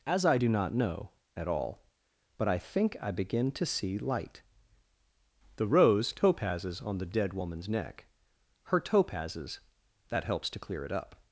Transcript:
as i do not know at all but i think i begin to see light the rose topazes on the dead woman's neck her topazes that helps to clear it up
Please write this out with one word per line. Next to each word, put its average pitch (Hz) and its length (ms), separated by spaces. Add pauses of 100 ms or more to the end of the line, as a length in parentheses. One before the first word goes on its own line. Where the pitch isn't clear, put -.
as 175 200
i 135 120
do 120 120
not 101 260
know 107 380 (240)
at 85 120
all 71 380 (520)
but 104 100
i 92 100
think - 440
i 104 100
begin 117 400
to - 140
see 95 320
light 123 440 (1160)
the 107 100
rose 117 460
topazes 95 760
on 101 140
the 92 60
dead 95 280
woman's 87 340
neck 98 380 (600)
her 180 140
topazes 85 800 (500)
that 80 140
helps 87 280
to - 80
clear 73 260
it 71 60
up - 400